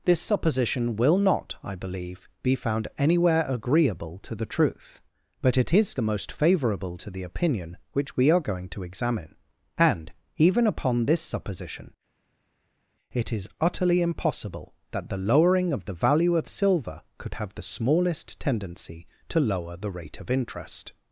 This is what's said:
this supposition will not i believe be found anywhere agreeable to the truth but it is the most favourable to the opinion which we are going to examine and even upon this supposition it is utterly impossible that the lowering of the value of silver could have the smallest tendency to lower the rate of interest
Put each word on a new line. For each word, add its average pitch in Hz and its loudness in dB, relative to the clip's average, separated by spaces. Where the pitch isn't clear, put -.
this 175 4
supposition 120 2
will 131 4
not 196 0
i 98 -6
believe 90 -8
be 127 2
found 110 -2
anywhere 165 2
agreeable 113 0
to - -10
the 107 -4
truth - -2
but 131 4
it 127 2
is 208 4
the - -2
most 107 0
favourable 110 0
to - -8
the 95 -8
opinion 92 -2
which 139 -2
we 131 4
are 175 4
going 92 -4
to 98 -6
examine 92 -4
and 98 0
even 185 4
upon 120 0
this 139 2
supposition - -4
it 123 -2
is 98 -4
utterly 175 2
impossible 110 -4
that 90 -6
the 101 -4
lowering 165 2
of 107 -6
the 95 -6
value 165 2
of 151 -2
silver 156 0
could - -6
have 104 -6
the 95 -6
smallest 165 0
tendency 90 -4
to 165 2
lower 87 -2
the 98 -4
rate 87 -10
of 90 -10
interest - -2